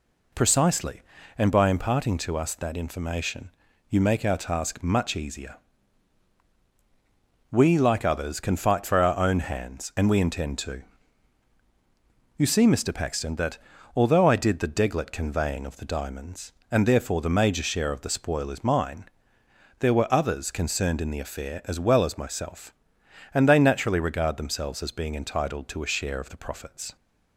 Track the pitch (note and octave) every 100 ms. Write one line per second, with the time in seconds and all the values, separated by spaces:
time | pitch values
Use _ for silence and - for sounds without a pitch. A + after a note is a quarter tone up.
0 | _ _ _ - A#2+ C3+ E3+ - - -
1 | _ - - - G#2 G2+ G2 F#2 - C3
2 | A#2+ F2 - D#2+ D#2+ - E2 E2 E2 -
3 | E2 E2+ - E2+ F2+ _ _ _ _ G2+
4 | G2 A2 G#2+ F2+ - E2 E2 - F2 A2+
5 | - F2+ D2+ C#2+ C2+ - _ _ _ _
6 | _ _ _ _ _ _ _ _ _ _
7 | _ _ _ _ _ A2+ D3+ E3+ B2 A2
8 | F2 D2 D2 D2+ - F2+ G#2+ G2 - F#2+
9 | F2+ F2 F#2 F#2 D#2+ C2 B1 C2+ - -
10 | G2+ G#2 F2 - D2 C#2 - C2 - _
11 | _ _ _ _ _ _ _ _ _ _
12 | _ _ _ - C#3+ - A#3 C#3 F#2+ -
13 | C#2 - D#2+ D#2+ E2 - - - - -
14 | A#2+ E3 F3 A2 A2 F2+ D#2+ D2+ G#2+ E2
15 | C#2+ - D#2 D2+ D2 C#2 C2+ - C#2+ D#2
16 | C#2 C2+ D2+ F2+ - _ _ A2+ G#2 B2
17 | - E2+ E2 F2+ A2 E2 D#2 F2 D2+ C#2+
18 | - - - D2+ C#2+ C#2 A2+ C#3 C#2 D2+
19 | - _ _ _ _ _ _ _ B2+ A#2
20 | A2 C3 C#3+ C#2 - - E2 - F#2 D#2
21 | D#2 D2 C#2 - C#2 D#2+ - E2 F#2 B2+
22 | E2 - C#2 - - - - _ _ _
23 | _ - - - C3+ D3+ C#3 A#2+ A2+ F2+
24 | E2 E2+ D#2+ D2 D2+ - D2 C#2 D#2 -
25 | D#2 D2+ C#2 E2 D2 D2 C2+ D#2+ D2 -
26 | C#2+ C2+ C2 - - - D#2+ - - -
27 | _ _ _